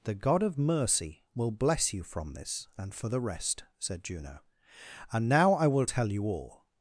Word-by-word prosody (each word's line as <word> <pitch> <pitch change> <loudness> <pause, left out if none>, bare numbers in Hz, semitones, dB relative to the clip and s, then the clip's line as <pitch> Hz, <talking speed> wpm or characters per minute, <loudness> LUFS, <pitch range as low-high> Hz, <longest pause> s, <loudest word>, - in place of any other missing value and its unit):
"The 110 - -4
God 135 - +2
of 210 -7 0
mercy 130 - +1
will 115 -1 -1
bless 135 +7 +2
you 95 - -6
from 80 -4 -9
this, - - -7
and 95 +1 -10
for 115 - -6
the 130 - -1
rest," 105 -10 -3
said 90 -2 -5
Juno; 75 -7 -10 0.7
"and 115 0 0
now 165 +9 +7
I 160 -5 +4
will 135 -2 +3
tell 120 -4 -1
you 100 0 -3
all. 105 - -7
115 Hz, 195 wpm, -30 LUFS, 95-140 Hz, 0.7 s, now